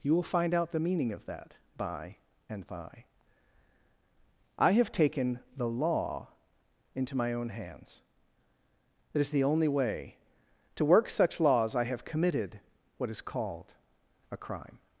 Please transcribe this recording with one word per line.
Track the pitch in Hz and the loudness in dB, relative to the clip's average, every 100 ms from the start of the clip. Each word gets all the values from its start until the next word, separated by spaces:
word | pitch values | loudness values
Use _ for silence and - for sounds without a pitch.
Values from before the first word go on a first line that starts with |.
You | 143 | 4
will | 170 | 2
find | 170 175 170 | 2 0 2
out | 170 170 | 2 0
the | 160 | 0
meaning | 165 185 120 | 0 0 0
of | 95 | -2
that | - 85 - - _ - | -8 -10 -12 -20 _ -6
by | 95 80 82 - _ _ - | -6 -4 -8 -14 _ _ -10
and | 104 | -10
by. | 87 90 82 - - _ _ _ _ _ _ _ _ _ _ _ _ _ _ - | -8 -10 -10 -16 -20 _ _ _ _ _ _ _ _ _ _ _ _ _ _ 2
I | 151 | 4
have | 208 233 | 4 2
taken | - 147 143 123 120 - | 4 2 2 -2 -2 -8
the | 139 120 | -4 -2
law | 117 160 139 85 71 - _ _ _ _ _ _ | 0 0 0 -2 -6 -10 _ _ _ _ _ _
into | 131 131 | -6 -4
my | 135 120 | -2 -2
own | 120 120 | -2 -4
hands | 107 90 78 - - _ _ _ _ _ _ _ _ _ _ _ | -8 -10 -14 -18 -20 _ _ _ _ _ _ _ _ _ _ _
it | 151 | -2
is | 143 | 0
the | 147 | 2
only | 135 156 156 | 2 2 2
way | 139 120 85 69 - _ _ _ _ _ | 2 0 -2 -8 -16 _ _ _ _ _
to | - | -2
work | 151 190 226 | 6 6 6
such | - 175 - | 2 2 4
laws | 156 123 113 | 4 4 2
I | 127 | 0
have | 117 127 | -2 -4
committed | - 156 175 143 95 101 _ _ _ _ | -4 0 0 0 -4 -8 _ _ _ _
what | 117 | -6
is | 110 | -6
called | - 127 107 85 90 - _ _ _ _ _ | -8 -6 -6 -8 -14 -20 _ _ _ _ _
a | 98 | -12
crime. | - 92 - 113 _ _ | -8 -8 -10 -20 _ _